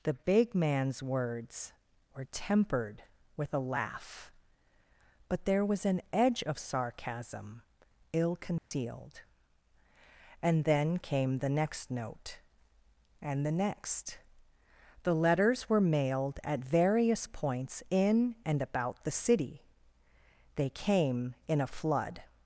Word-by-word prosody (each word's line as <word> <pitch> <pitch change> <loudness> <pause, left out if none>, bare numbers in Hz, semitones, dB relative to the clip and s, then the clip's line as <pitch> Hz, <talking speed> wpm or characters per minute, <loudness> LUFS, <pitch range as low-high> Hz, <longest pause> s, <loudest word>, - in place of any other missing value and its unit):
The 155 - +1
big 215 - +3
man's 135 -7 +1
words 120 -3 -4 0.4
were 135 -1 -9
tempered 135 - 0 0.3
with 150 -1 -5
a 145 - +2
laugh, 130 -1 -5 1.0
but 180 - -3
there 195 +1 +3
was 205 -1 0
an 185 -3 +2
edge 240 +4 +4
of 155 -1 -4
sarcasm, 120 -3 -6 0.5
ill 165 +2 +1
concealed. 155 -8 -7 1.2
And 165 -2 +3
then 155 +3 +3
came 135 -6 0
the 135 +1 -1
next 150 -1 -2
note. 120 -3 -8 0.8
And 145 -1 -2
the 150 - 0
next. 195 +6 -2 0.9
The 175 - +3
letters 170 +11 +4
were 215 -1 +5
mailed 140 -5 +1
at 145 -4 -3
various 205 - +4
points 130 -2 -5
in 215 +6 +4
and 155 -2 0
about 125 -2 -4
the 155 - -2
city; 160 -4 +1 0.9
they 135 -3 -1
came 130 -12 +1
in 155 -3 +2
a 135 - -1
flood. 150 +1 -2
150 Hz, 120 wpm, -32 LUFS, 130-185 Hz, 1.2 s, were